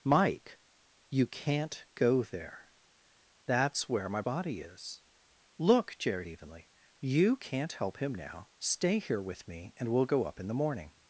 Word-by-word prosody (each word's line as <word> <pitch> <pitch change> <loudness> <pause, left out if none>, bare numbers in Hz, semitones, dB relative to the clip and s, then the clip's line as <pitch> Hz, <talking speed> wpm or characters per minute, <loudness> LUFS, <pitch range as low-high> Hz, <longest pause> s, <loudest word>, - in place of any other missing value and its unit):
"Mike, - - +3 0.5
you 130 -2 +3
can't 145 +2 -3
go 125 +1 +4
there!" 110 - -12 0.7
"That's - - +2
where - - -1
my - - -2
body - - -3
is." - - -11 0.5
"Look," 225 +7 +5
Jerry 90 -2 -2
evenly, 80 0 -16 0.3
"you 170 - +4
can't 140 - -4
help 95 -1 -4
him 140 -1 -2
now. 80 - -11
Stay 185 +5 +2
here 110 - -2
with 95 -1 -9
me, 85 +5 -13
and 120 -3 -4
we'll 125 +3 +4
go 135 +1 +2
up - - -9
in 95 - -8
the 110 - -4
morning." 135 - -2
130 Hz, 155 wpm, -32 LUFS, 95-150 Hz, 0.7 s, Look